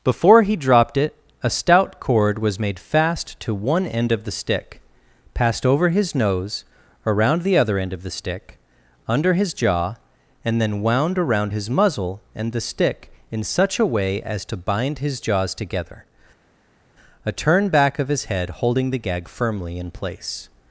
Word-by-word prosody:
Before 195 - +8
he 215 0 +1
dropped 130 - +4
it 150 +2 +1 0.3
a 120 - +2
stout 180 +9 +4
cord 110 -5 +2
was 105 -3 -1
made 100 -4 -3
fast 155 - 0
to 110 - -3
one 140 - 0
end 115 -6 -2
of 110 -2 0
the 105 - -7
stick, - - -4 0.5
passed 115 -2 +1
over 140 +7 +4
his 185 -1 0
nose, 100 -4 -1 0.4
around 110 +10 +2
the 195 0 +2
other 105 - +3
end 95 -1 -3
of 90 - -8
the 95 - -8
stick, - - -8 0.5
under 150 +11 +2
his 190 -2 0
jaw, 95 -6 0 0.5
and 115 0 0
then 105 -2 -1
wound 140 - +1
around 105 - 0
his 105 0 -4
muzzle 115 - 0
and 115 +1 -5
the 120 - -2
stick - - -2 0.2
in 110 -1 -5
such 190 - +1
a 220 - +5
way 100 - -1
as 105 -4 -6
to 115 - -7
bind 115 +10 -2
his 140 -2 -3
jaws 95 -3 -1
together, - - -7 1.2
a 105 - -1
turn 170 - +3
back 140 -5 +4
of 140 -2 -1
his 145 -2 -1
head 90 -3 -3
holding 130 +2 +1
the 130 - -2
gag 90 -4 -5
firmly 95 -7 -4
in 90 0 -8
place. - - -8
115 Hz, 175 wpm, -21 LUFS, 105-150 Hz, 1.2 s, Before